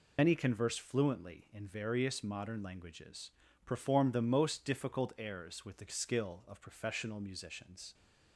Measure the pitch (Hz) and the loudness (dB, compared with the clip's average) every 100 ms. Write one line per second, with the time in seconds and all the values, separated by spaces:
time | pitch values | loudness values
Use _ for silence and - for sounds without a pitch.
0 | _ - 156 165 131 110 117 - - 123 | _ 4 6 6 4 4 2 0 0 4
1 | 143 110 87 80 - 107 104 104 107 120 | 4 2 -8 -14 -16 -12 -8 -4 0 2
2 | 131 - 104 101 104 113 98 92 85 80 | 0 0 -4 -2 -4 -4 -6 -8 -12 -14
3 | - - - _ _ _ - 123 - 135 | -16 -14 -16 _ _ _ -4 -2 4 6
4 | 135 120 117 135 156 - - 135 131 131 | 6 4 4 4 4 0 -2 -2 -2 -2
5 | 123 - 110 95 82 - 101 - 101 - | -4 -4 -8 -8 -10 -12 -12 -14 -10 -8
6 | - 120 101 87 - 101 - - 113 - | 0 0 0 -8 -14 -16 -16 -6 -6 -4
7 | 113 104 101 90 85 - - 92 - - | -6 -6 -6 -8 -10 -12 -14 -16 -16 -18
8 | _ _ _ | _ _ _